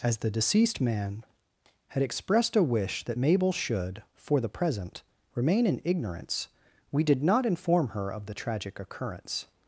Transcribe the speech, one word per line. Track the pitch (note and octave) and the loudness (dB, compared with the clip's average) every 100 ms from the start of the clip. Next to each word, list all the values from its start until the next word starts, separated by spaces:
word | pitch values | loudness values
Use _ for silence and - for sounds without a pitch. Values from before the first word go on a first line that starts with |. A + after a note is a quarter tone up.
As | A#2+ A2 | 0 0
the | A2 | -2
deceased | A2 - G#3 A3+ - | 0 2 4 2 2
man | B2 A2 G2+ G#2 - _ _ _ _ _ _ | 0 0 -4 -6 -14 _ _ _ _ _ _
had | C#3 | -2
expressed | C3+ - - G#3+ A#3+ | -2 -4 0 2 4
a | A3 | 2
wish | D#3 A#2 F#2+ - | 4 2 0 -4
that | - A#2+ | -6 0
Mabel | C3+ F3+ F#3 | 2 4 2
should, | F3+ - G#2+ F2+ F#2+ - | -2 -2 -2 -2 -6 -16
for | _ - C#3+ | _ 0 0
the | A2+ | 0
present, | - F3 G#2+ F2+ - _ _ _ | -2 -2 0 -6 -12 _ _ _
remain | - C3 G#3+ A3+ | -2 2 2 2
in | C3+ | 0
ignorance, | E3 F3+ A2 F2 - - - _ _ _ _ | 0 0 -2 -6 -8 -10 -10 _ _ _ _
we | C#3+ | 0
did | D3+ C3 | 4 4
not | D3+ A3+ | 4 2
inform | B3 F3 - F3 B2+ | 2 -2 2 2 2
her | G#2 G2 | -2 -4
of | G#2 G2+ | -6 -8
the | |
tragic | G#2 - G#2+ G2+ - | -8 -4 -4 -6 -10
occurrence. | F#2+ - B2 F#2 - - - _ | -12 -8 -8 -8 -8 -10 -10 _